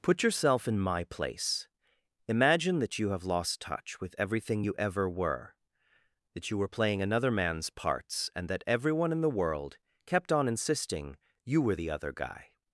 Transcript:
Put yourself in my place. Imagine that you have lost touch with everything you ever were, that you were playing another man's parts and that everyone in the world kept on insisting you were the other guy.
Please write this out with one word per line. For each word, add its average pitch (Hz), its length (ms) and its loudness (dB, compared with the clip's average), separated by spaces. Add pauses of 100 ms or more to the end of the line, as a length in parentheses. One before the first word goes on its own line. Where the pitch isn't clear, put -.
Put 175 220 4
yourself 147 440 4
in 110 120 2
my 90 240 0
place. - 640 -4 (580)
Imagine 160 520 4
that 117 180 -2
you 107 120 0
have 92 140 -2
lost 87 360 0
touch - 420 -10
with 90 160 -8
everything 107 460 -2
you 101 180 0
ever 98 300 0
were, 82 480 -2 (800)
that 90 140 -8
you 107 80 -2
were 98 120 0
playing 104 320 0
another 117 300 2
man's 85 380 0
parts - 640 -4
and 87 140 -6
that 90 180 -4
everyone 156 460 0
in 160 80 0
the 160 100 2
world 80 480 -2 (280)
kept 180 260 0
on 147 160 4
insisting 95 720 -2 (280)
you 147 180 2
were 104 120 4
the 82 180 -2
other 73 200 -4
guy. - 440 -10 (180)